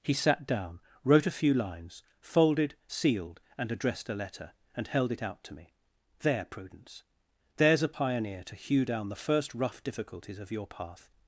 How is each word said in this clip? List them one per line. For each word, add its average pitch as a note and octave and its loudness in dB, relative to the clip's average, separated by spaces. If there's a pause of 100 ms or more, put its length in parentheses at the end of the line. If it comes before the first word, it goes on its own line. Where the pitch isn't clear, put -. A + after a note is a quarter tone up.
He D3 -2
sat C#3+ 0
down, F2+ -4 (240)
wrote D3+ 8
a - -4
few D3 4
lines, F2 -2 (180)
folded, D#3 4 (120)
sealed, F#2+ -2 (180)
and A#2+ -4
addressed - -2
a G#2+ -2
letter, G2 -10 (220)
and A#2 -4
held B2+ 0
it A#2+ -4
out G2 -8
to - -14
me. E2 -18 (480)
"There, B2 0
Prudence, - -16 (540)
there's D#3 6
a - -4
pioneer A2 -2
to - -14
hew C3+ 2
down A2 -4
the G2+ -8
first D3+ 0
rough B2 -4
difficulties G#2 -8
of G#2 -10
your G#2 -6
path. - -12 (160)